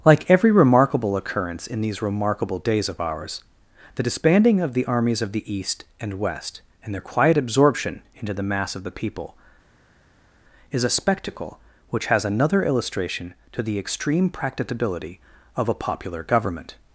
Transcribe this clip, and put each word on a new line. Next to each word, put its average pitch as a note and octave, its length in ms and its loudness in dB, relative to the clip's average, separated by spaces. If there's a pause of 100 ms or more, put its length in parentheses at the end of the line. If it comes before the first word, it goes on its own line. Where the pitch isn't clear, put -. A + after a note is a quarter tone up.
Like D#3 280 6
every F#3 200 6
remarkable B2+ 640 4
occurrence F2 520 -6
in A2+ 140 -4
these G#2+ 200 -4
remarkable G#2 560 -2
days G#2+ 320 0
of F#2 100 -10
ours, E2 440 -6 (520)
the - 80 -4
disbanding G3 560 4
of D#3 140 -2
the B2 120 0
armies A#2+ 360 0
of G#2 100 -4
the G#2 220 -6
East - 320 -6 (140)
and G2 200 -8
West, F2+ 420 -6 (220)
and G#2 120 -8
their F#2+ 80 -8
quiet D#3 360 2
absorption B2+ 640 2 (140)
into G#2 180 -6
the G2 100 -4
mass G2 340 -2
of F#2+ 80 -12
the F#2 60 -6
people, - 440 -8 (1400)
is B2 120 0
a A#2+ 60 0
spectacle - 680 -4 (300)
which - 180 -4
has G#2+ 160 2
another C3+ 400 2
illustration F#2 680 -4 (180)
to A#2+ 120 -4
the G#2+ 160 -2
extreme E3 500 -2
practicability G#2 920 -6 (380)
of A2+ 100 0
a A2+ 60 0
popular F2 480 -6
government. G2 540 -2 (200)